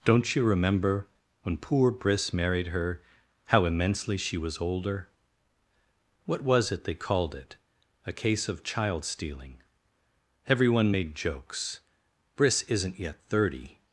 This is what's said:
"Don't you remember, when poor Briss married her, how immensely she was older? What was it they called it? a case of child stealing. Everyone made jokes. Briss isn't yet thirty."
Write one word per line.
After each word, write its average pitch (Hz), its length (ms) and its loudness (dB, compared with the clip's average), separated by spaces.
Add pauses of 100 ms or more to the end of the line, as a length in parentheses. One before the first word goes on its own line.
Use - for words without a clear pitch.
"Don't 117 320 4
you 135 80 2
remember, 98 640 2 (360)
when 87 140 -2
poor 131 340 2
Briss 101 420 0
married 90 340 0
her, 87 360 -4 (420)
how 104 200 6
immensely 90 520 0
she - 200 -4
was 80 220 -4
older? 92 500 -4 (1160)
What 165 160 -4
was 127 300 4
it - 140 -6
they 82 100 -4
called 85 400 -2
it? - 220 -16 (480)
a 107 80 -6
case 110 360 -2
of 90 140 -8
child 98 420 -4
stealing. 67 560 -10 (880)
Everyone 120 440 4
made 90 260 -2
jokes. - 680 -8 (560)
Briss 139 260 2
isn't 95 360 -4
yet 82 280 -8
thirty." 80 520 -2 (140)